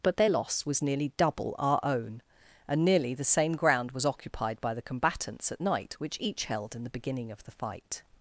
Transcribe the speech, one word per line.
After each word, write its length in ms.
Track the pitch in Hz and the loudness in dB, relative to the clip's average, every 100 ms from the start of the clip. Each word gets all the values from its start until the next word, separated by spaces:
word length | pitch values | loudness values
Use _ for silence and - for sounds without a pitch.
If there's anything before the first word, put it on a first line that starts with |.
But 140 | 233 - | 0 4
their 120 | 214 | 4
loss 380 | 143 113 - | 4 2 -4
was 160 | 147 143 | -2 0
nearly 300 | 143 139 143 - | 0 0 -2 2
double 400 | 139 - 117 - | 2 2 -4 0
our 200 | 139 143 | 2 2
own, 380 | 143 127 113 113 _ _ - - - | 2 -2 -2 -12 _ _ -20 -20 -2
and 160 | 143 | 2
nearly 280 | 170 185 123 | 6 4 2
the 120 | 127 | -4
same 320 | 139 - 156 165 | 2 2 2 4
ground 340 | 160 127 123 | 4 4 0
was 140 | 131 | 0
occupied 560 | 143 - - - 113 113 | 0 -2 -10 -4 -4 -2
by 120 | 120 | -4
the 80 | 117 | -4
combatants 720 | - 127 160 - - 117 - | -6 0 0 0 -10 -8 -10
at 100 | - | -2
night, 360 | 190 131 - - | 0 0 -2 -8
which 240 | 156 - | -8 -4
each 240 | 233 - | -4 -4
held 300 | - 107 104 | -4 -4 -4
in 80 | 117 | -8
the 80 | 120 | -8
beginning 400 | 123 135 131 113 | -6 -4 -6 -6
of 120 | 104 | -12
the 80 | - | -16
fight. 500 | - 113 92 _ - - - | -8 -8 -8 _ -12 -12 -20